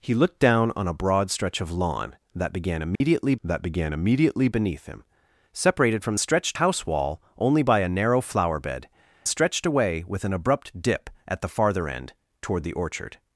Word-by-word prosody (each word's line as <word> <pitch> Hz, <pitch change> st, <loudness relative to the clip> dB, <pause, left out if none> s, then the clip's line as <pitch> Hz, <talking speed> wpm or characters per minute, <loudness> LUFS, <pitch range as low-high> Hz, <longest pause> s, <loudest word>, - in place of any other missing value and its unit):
He 120 Hz, -, -1 dB
looked 170 Hz, +8 st, +2 dB
down 115 Hz, -3 st, +5 dB
on 100 Hz, -2 st, -3 dB
a 85 Hz, -, -3 dB
broad 95 Hz, +3 st, +1 dB
stretch -, -, -2 dB
of 80 Hz, -, -6 dB
lawn 85 Hz, -3 st, -3 dB, 0.2 s
that -, -, -4 dB
began 85 Hz, -3 st, -4 dB
immediately 135 Hz, -, +1 dB
that 85 Hz, -1 st, -3 dB
began 85 Hz, -3 st, -3 dB
immediately 125 Hz, -, +3 dB
beneath 105 Hz, -9 st, -2 dB
him, -, -, -15 dB, 0.5 s
separated 110 Hz, -3 st, +3 dB
from 110 Hz, 0 st, -2 dB
stretched 160 Hz, +10 st, +1 dB
house 175 Hz, +2 st, +2 dB
wall 75 Hz, -2 st, -2 dB, 0.2 s
only 140 Hz, +7 st, +4 dB
by 120 Hz, -6 st, +5 dB
a 95 Hz, -, 0 dB
narrow 115 Hz, +8 st, +2 dB
flower 80 Hz, -9 st, -1 dB
bed, 65 Hz, -1 st, -8 dB, 0.4 s
stretched -, -, +2 dB
away 80 Hz, 0 st, +1 dB
with 100 Hz, 0 st, -6 dB
an 100 Hz, -2 st, -2 dB
abrupt 90 Hz, 0 st, -1 dB
dip -, -, -1 dB, 0.2 s
at -, -, -5 dB
the -, -, -4 dB
farther 100 Hz, -7 st, 0 dB
end, 65 Hz, -1 st, -9 dB, 0.3 s
toward -, -, -3 dB
the -, -, -6 dB
orchard. -, -, -6 dB
95 Hz, 185 wpm, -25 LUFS, 85-120 Hz, 0.5 s, down